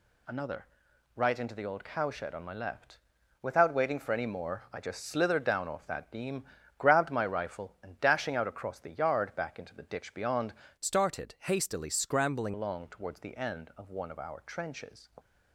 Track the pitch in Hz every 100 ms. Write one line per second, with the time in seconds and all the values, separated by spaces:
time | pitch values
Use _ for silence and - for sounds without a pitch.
0 | _ _ - 254 285 - - _ _ _
1 | _ - 123 120 117 110 101 98 - 165
2 | 147 131 85 82 87 101 117 - - -
3 | _ _ _ _ 131 165 170 135 131 143
4 | - 113 120 98 82 95 - - 90 -
5 | - 147 175 165 123 101 85 78 - 73
6 | - 110 127 135 - - - _ 139 156
7 | 160 131 104 92 87 - 95 _ 95 87
8 | 139 151 - 131 104 - 101 - - 82
9 | 160 127 101 - 87 - 87 - 82 92
10 | - - 113 123 113 - - _ - 190
11 | 196 - - - - 190 - 87 78 -
12 | - 135 139 131 110 101 107 87 85 -
13 | 92 85 104 - 127 85 80 - 101 95
14 | 85 78 76 73 - - 170 135 - 110
15 | - - _ _ _